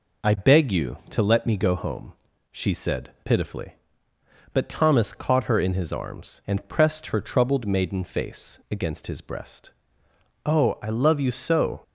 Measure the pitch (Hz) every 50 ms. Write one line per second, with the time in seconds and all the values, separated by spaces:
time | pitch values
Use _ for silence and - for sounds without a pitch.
0 | _ _ _ _ - 107 104 - - 135 139 160 156 123 98 85 71 60 62 -
1 | - - - - 104 101 113 117 - 120 110 95 107 92 90 90 - 82 64 -
2 | - - - _ _ _ _ _ _ _ _ - - 104 87 - - 87 73 64
3 | 64 - _ _ _ - 123 95 82 - - 64 50 - _ _ _ _ _ _
4 | _ _ _ _ _ _ _ _ _ - _ 135 - - - - 160 156 151 123
5 | 107 - - _ - - 131 131 113 - 117 98 82 95 92 95 87 76 - 58
6 | 50 50 50 - - - - - _ - 101 98 - _ - - 156 156 - -
7 | - - - 107 - - - 131 123 127 139 131 113 104 95 95 95 85 98 95
8 | 90 - - - 60 53 - - - - - - _ _ 107 95 - 82 78 -
9 | - - 80 - - - - - - - - - - - _ _ _ _ _ _
10 | _ _ _ _ _ _ _ _ _ 151 156 160 135 110 - - 110 107 110 117
11 | 135 156 160 143 139 127 - - - - 165 156 113 60 - - - _